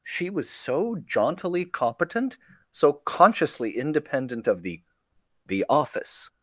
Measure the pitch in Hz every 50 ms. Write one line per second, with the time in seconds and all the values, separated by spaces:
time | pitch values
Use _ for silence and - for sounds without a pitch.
0 | _ - - - 175 180 202 165 - - - - - - 127 151 208 233 233 170
1 | - - - 107 104 135 175 - - 175 175 180 180 175 - - - - 220 -
2 | - - - 233 262 254 - _ _ _ - _ _ _ - - 160 147 143 -
3 | _ - - - 175 214 214 - 165 - - - 120 107 - 113 131 151 151 151
4 | 147 - - 135 131 120 123 117 110 120 101 90 85 92 85 82 _ _ _ _
5 | _ _ _ _ _ _ _ _ _ - 98 95 92 - 131 151 139 - - -
6 | - - - - - - _ _